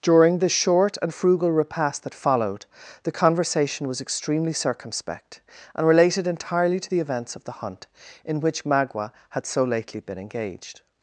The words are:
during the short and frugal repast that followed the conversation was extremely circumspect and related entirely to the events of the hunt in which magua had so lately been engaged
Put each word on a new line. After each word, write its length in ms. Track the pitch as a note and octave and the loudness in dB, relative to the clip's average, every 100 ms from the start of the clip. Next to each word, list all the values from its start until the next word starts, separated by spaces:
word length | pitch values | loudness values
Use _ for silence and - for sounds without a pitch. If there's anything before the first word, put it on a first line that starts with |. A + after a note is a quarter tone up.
during 380 | - E3 E3 F3 | 6 8 8 4
the 100 | F3+ | 0
short 480 | - - F3 G3+ - | 0 2 2 2 -2
and 100 | E3+ | -8
frugal 400 | - F3+ F3+ F3 | 0 2 2 2
repast 540 | D#3+ D3+ E3 D3 - | 0 0 -2 -4 -4
that 100 | C3+ | -14
followed 520 | - D3 B2+ G#2+ G2+ - - - - | -4 0 2 0 -6 -14 -20 -20 -8
the 80 | - | -8
conversation 760 | - E3 E3 E3 E3 C#3+ - C#3 | 2 2 2 -2 0 -2 -2 -6
was 120 | B2+ | -6
extremely 520 | C3 - - D#3 E3 | -8 -8 -2 -2 -2
circumspect 880 | D#3 C#3 B2 A#2 - - E2 _ - _ - - | -2 -4 -4 -8 -10 -10 -12 _ -20 _ -20 -14
and 140 | - D#3+ | 0 6
related 360 | E3 F3 G3 | 8 6 4
entirely 540 | F3 E3 - F3 F3 F#3 | -4 -6 -4 0 0 0
to 120 | - | -2
the 100 | F3+ | -4
events 340 | D3 B2 A#2 | -2 -4 -6
of 80 | - | -12
the 160 | - - | -12 -8
hunt 300 | G#2+ F#2 - _ - - | -10 -10 -20 _ -20 -16
in 140 | - D3+ | -6 -2
which 260 | D#3+ D#3 | -2 -2
magua 460 | D3 C#3 C3 G#2+ G#2+ _ _ | 0 0 0 -4 -8 _ _
had 140 | - | -8
so 200 | - - | -4 -2
lately 340 | B2+ A2+ - G#2+ | 0 -2 -4 -12
been 200 | - F#2 | -10 -12
engaged 640 | G#2 A#2+ G#2+ E2+ - - _ _ | -8 -8 -8 -10 -18 -20 _ _